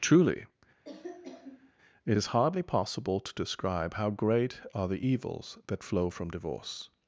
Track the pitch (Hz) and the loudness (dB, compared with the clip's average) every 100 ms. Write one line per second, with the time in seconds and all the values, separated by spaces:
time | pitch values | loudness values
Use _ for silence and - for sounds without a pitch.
0 | - 160 147 69 - _ _ _ - - | 8 8 8 2 -8 _ _ _ -16 -12
1 | 359 359 269 - 269 - - _ - _ | -12 -12 -16 -16 -18 -20 -20 _ -20 _
2 | - 104 - 117 143 185 175 117 95 - | 2 2 2 2 2 0 0 0 0 -4
3 | - 95 - - 85 - 98 87 85 104 | -2 -2 -2 -6 -6 -2 -2 0 -2 -2
4 | 107 104 107 117 123 - - - 92 95 | -2 0 2 4 2 -4 -8 -4 -2 0
5 | 131 127 - 82 - - - 98 - 95 | 2 0 0 -8 -10 -16 -6 -6 0 2
6 | 90 - 85 85 82 60 - - - _ | 2 -2 -6 -6 -6 -6 -8 -12 -14 _